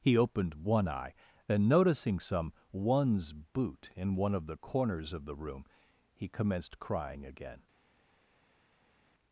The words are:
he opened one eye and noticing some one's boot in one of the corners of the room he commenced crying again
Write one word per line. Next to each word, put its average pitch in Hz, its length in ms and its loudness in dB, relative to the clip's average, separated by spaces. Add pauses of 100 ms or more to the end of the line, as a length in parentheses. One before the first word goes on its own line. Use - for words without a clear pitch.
he 123 140 6
opened 98 380 2
one 98 320 2
eye 67 260 -6 (340)
and 104 220 4
noticing 147 500 4
some 82 360 -4 (160)
one's 104 640 0
boot 82 640 -6
in 95 200 -2
one 101 180 2
of 85 140 -2
the 80 100 -8
corners 92 560 -2
of 76 120 -8
the 73 100 -8
room 69 280 -10 (520)
he 98 120 -8
commenced 98 520 -2
crying 71 440 -6
again 65 380 -14 (1700)